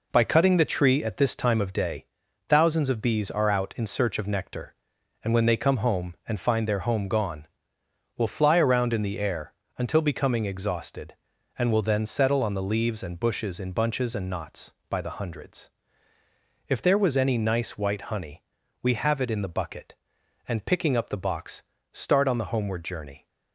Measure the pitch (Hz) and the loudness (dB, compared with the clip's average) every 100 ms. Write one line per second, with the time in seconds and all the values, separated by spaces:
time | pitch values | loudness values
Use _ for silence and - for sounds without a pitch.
0 | _ 120 110 160 185 180 151 - 139 135 | _ 2 4 4 6 4 2 4 4 4
1 | 110 - 139 - 123 113 98 98 87 73 | 0 0 0 2 2 2 0 -2 -2 -4
2 | _ _ _ _ _ 151 165 156 135 117 | _ _ _ _ _ 4 4 2 0 0
3 | 120 110 101 104 107 101 98 - 113 - | 0 0 0 0 0 0 -2 -4 -4 0
4 | 120 - 101 101 - 85 76 _ _ _ | 0 0 -2 -4 -4 -10 -12 _ _ _
5 | _ _ 117 117 113 113 139 131 117 95 | _ _ 0 2 4 2 2 2 0 0
6 | 90 - - 107 - 113 107 101 85 113 | -4 -10 -6 -2 0 0 0 -2 0 -2
7 | 98 110 95 76 76 _ _ _ _ _ | 0 -2 -2 -6 -14 _ _ _ _ _
8 | _ - 117 - 151 170 135 123 123 113 | _ -4 -4 2 4 6 4 4 2 0
9 | 101 98 101 85 78 _ _ - 120 156 | -2 -2 -2 -4 -8 _ _ -6 0 2
10 | 151 - 139 117 104 92 98 87 - - | 0 0 0 0 -2 -2 -4 -4 -6 -10
11 | 78 - _ _ _ - 123 110 104 107 | -14 -16 _ _ _ -2 2 2 2 0
12 | 110 - 135 139 110 98 95 110 117 110 | 0 2 2 2 0 -2 0 0 0 -2
13 | 90 87 117 - 104 85 92 90 113 - | -6 -2 -2 -2 -4 -4 -4 0 -2 0
14 | 123 113 92 90 80 - - _ _ 95 | -2 -2 -4 -6 -6 -10 -10 _ _ -4
15 | 85 - 95 80 73 - - _ _ _ | -4 -6 -8 -8 -12 -14 -16 _ _ _
16 | _ _ _ _ _ _ _ 131 180 202 | _ _ _ _ _ _ _ 0 2 2
17 | 190 131 135 120 110 117 113 - 101 101 | 2 2 2 2 2 0 -2 -2 -2 -2
18 | - 104 78 73 _ _ _ _ 127 120 | -4 -6 -6 -14 _ _ _ _ -2 0
19 | 151 139 120 104 95 87 85 73 - - | -2 -2 -2 -2 -2 -4 -4 -10 -16 -20
20 | _ _ _ _ - 113 - 180 156 123 | _ _ _ _ -4 -4 -2 0 2 0
21 | - 95 95 80 - - _ _ _ - | -2 -4 -4 -4 -6 -10 _ _ _ -8
22 | - 139 135 120 92 113 101 90 82 85 | 2 2 2 0 -2 -2 -2 -4 -6 -8
23 | 71 69 _ _ _ | -10 -16 _ _ _